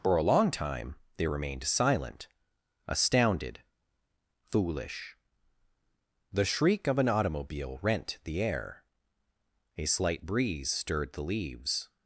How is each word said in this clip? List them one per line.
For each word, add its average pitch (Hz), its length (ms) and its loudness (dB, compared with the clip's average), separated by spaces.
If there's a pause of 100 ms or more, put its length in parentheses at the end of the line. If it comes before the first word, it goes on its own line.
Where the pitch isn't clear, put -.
For 92 120 6
a 80 80 4
long 160 260 6
time 69 460 -4 (220)
they 82 100 2
remained 71 400 -2
silent, - 640 0 (600)
astounded, 92 720 2 (840)
foolish. - 720 -2 (1160)
The 98 140 2
shriek 190 420 2
of 131 100 2
an 131 120 4
automobile 73 720 -2
rent 107 420 -2
the 80 180 -4
air. 69 420 -4 (920)
A 78 80 -6
slight 85 420 0
breeze 92 460 -2
stirred 73 440 -2
the 76 100 -6
leaves. 76 680 -4 (160)